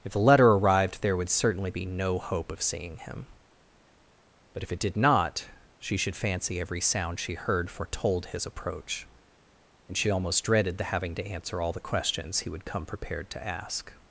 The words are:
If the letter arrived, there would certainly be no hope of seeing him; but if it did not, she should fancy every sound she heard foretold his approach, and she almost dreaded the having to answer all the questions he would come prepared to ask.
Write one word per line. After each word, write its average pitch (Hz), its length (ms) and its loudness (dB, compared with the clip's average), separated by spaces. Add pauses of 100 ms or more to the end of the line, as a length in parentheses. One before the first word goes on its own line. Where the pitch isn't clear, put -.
If 104 100 -8
the 104 60 0
letter 127 320 10
arrived, 95 500 6
there 98 140 2
would 90 140 -2
certainly 98 400 0
be 92 160 -6
no 92 320 -2
hope 85 340 -4
of 82 100 -8
seeing 85 360 -6
him; - 300 -12 (1300)
but - 100 -6
if - 80 -8
it 92 80 -4
did 98 180 0
not, 107 480 2 (320)
she - 200 -4
should - 180 -2
fancy 92 440 -2
every 87 220 -4
sound 87 380 -2
she - 160 -6
heard 87 340 0
foretold - 580 -2
his - 180 -6
approach, - 640 -8 (800)
and 95 80 -10
she - 140 0
almost 92 340 0
dreaded 104 340 2
the 101 80 -4
having 87 300 -4
to 87 100 -6
answer 90 360 -6
all 85 100 -2
the - 80 -6
questions - 600 -4
he - 100 -6
would 80 160 -8
come 82 200 -6
prepared - 460 -8
to - 140 -10
ask. - 480 -8 (160)